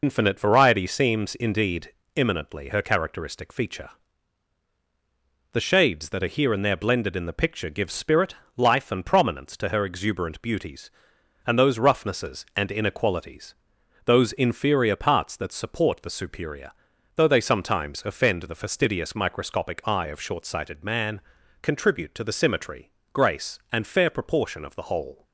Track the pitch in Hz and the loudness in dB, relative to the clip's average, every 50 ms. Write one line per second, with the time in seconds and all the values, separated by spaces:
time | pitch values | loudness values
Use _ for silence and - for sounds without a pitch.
0 | - 139 - - 110 98 98 - - 104 110 131 135 127 113 101 92 92 - - | 0 0 2 4 4 4 2 2 4 6 8 8 8 8 6 4 0 -2 0 2
1 | 139 120 113 110 104 95 - - 120 113 101 107 107 95 87 82 - - _ _ | 2 2 2 0 -2 -4 -4 -4 -2 -2 0 0 0 0 -2 -4 -6 -12 _ _
2 | _ _ _ 147 131 113 92 80 76 _ - 78 71 - 101 104 - - 107 90 | _ _ _ 0 2 2 0 -2 -4 _ -12 -12 -8 -4 -4 -4 0 2 2 2
3 | 80 78 - - 80 76 - - - _ - - 120 - - - - - - _ | 2 -2 -6 -8 -10 -10 -10 -14 -14 _ -6 -6 -6 -6 -6 -14 -14 -16 -20 _
4 | _ _ _ _ _ _ _ _ _ _ _ _ _ _ _ _ _ _ _ _ | _ _ _ _ _ _ _ _ _ _ _ _ _ _ _ _ _ _ _ _
5 | _ _ _ _ _ _ _ _ _ _ - 120 - - - 190 175 123 85 76 | _ _ _ _ _ _ _ _ _ _ -4 -4 0 4 4 4 4 4 2 -4
6 | - - - 95 92 - - - 147 127 107 98 101 104 98 85 104 110 123 123 | -8 -6 -4 -2 -2 -2 0 0 2 2 2 2 0 0 0 0 0 0 0 2
7 | 107 98 90 92 87 85 - - - 160 - - - 80 73 - 98 - - - | 0 -2 -4 -4 -6 -4 -2 -2 -2 -2 -2 -6 -10 -8 -4 -4 -6 -4 -6 -8
8 | - - 156 160 190 - - - _ _ _ - 123 120 117 135 - - - 95 | 0 2 2 2 2 0 -6 -20 _ _ _ 2 4 4 4 4 0 -4 -6 -6
9 | - - - 196 160 110 76 67 69 - - _ - 95 - 107 101 98 90 90 | -2 4 4 4 4 4 -2 -6 -12 -16 -8 _ -4 -2 0 -2 -2 -2 -4 -4
10 | 95 107 101 - 87 82 80 - - 117 113 90 - 82 67 - - - _ _ | -4 -4 -2 -2 -4 -6 -6 -8 -6 -4 -4 -4 -4 -10 -14 -16 -20 -20 _ _
11 | _ _ _ _ _ _ _ _ _ - 117 123 131 139 123 113 120 139 127 - | _ _ _ _ _ _ _ _ _ 0 4 4 4 4 4 4 4 4 4 4
12 | - 104 92 - - 71 73 - - _ _ 101 101 95 98 110 107 101 - - | -2 -6 -6 -4 -8 -10 -10 -14 -18 _ _ -2 -2 -2 -2 -2 -2 -2 -2 0
13 | - 107 92 85 - - 64 - - - _ _ _ _ _ _ _ _ _ _ | 0 0 0 -2 -6 -10 -18 -18 -20 -20 _ _ _ _ _ _ _ _ _ _
14 | _ - 120 127 127 104 - - 127 120 113 - - 143 147 135 123 107 98 - | _ 4 6 6 4 2 0 0 0 0 0 0 2 2 2 4 2 2 0 2
15 | - 143 143 107 - - - - 98 92 - - - - - - 170 127 - - | 2 2 4 4 2 -2 -8 -8 -8 -8 -6 -10 -10 -10 -2 0 0 0 0 -2
16 | - 92 - - 98 82 - - 85 78 73 71 65 65 - _ _ _ _ _ | -8 -12 -8 -8 -10 -10 -8 -10 -10 -10 -10 -12 -14 -18 -20 _ _ _ _ _
17 | _ _ _ - 160 156 139 120 - - 123 101 87 - 107 87 76 73 71 - | _ _ _ 2 4 6 6 4 4 4 0 0 2 0 0 0 0 -4 -10 -8
18 | - 101 - - 131 117 92 85 - 78 82 - - 104 - - 143 110 101 87 | -8 -8 -2 2 2 2 2 0 -6 -10 -10 -10 -8 -8 -2 -2 -2 0 0 -2
19 | 80 - - 107 98 90 - - 90 - - 92 87 - 87 - - 110 104 95 | -4 -6 -4 -2 -2 -2 -2 -4 -10 -4 -4 -4 -4 -4 -8 -6 -2 -2 -2 0
20 | 85 76 76 - - - 98 85 - - - 82 76 - 80 76 80 104 110 117 | -2 -4 -8 -10 -8 -8 -8 -8 -8 -6 -6 -6 -6 -6 -12 -10 -6 -4 -4 -2
21 | 110 107 107 98 _ - _ _ _ _ _ _ - - 147 - - 214 151 - | -2 -4 -6 -8 _ -20 _ _ _ _ _ _ -4 -4 -4 2 2 0 0 0
22 | 160 - _ - 113 104 110 - - 143 98 78 - - 73 64 - _ _ _ | -8 -10 _ -6 -6 -6 -2 0 0 0 0 -2 -6 -10 -14 -14 -16 _ _ _
23 | _ _ _ 135 135 104 78 69 - - - - _ _ - 113 107 - - 185 | _ _ _ 2 2 2 2 -2 -10 -12 -12 -16 _ _ -4 -4 -4 0 2 2
24 | 180 156 - - - - - 156 - - - - 73 69 - - - - 95 85 | 2 2 0 -4 -4 0 0 0 0 0 -6 -10 -12 -12 -12 -12 -6 -4 -4 -4
25 | 71 65 - _ _ _ | -4 -6 -14 _ _ _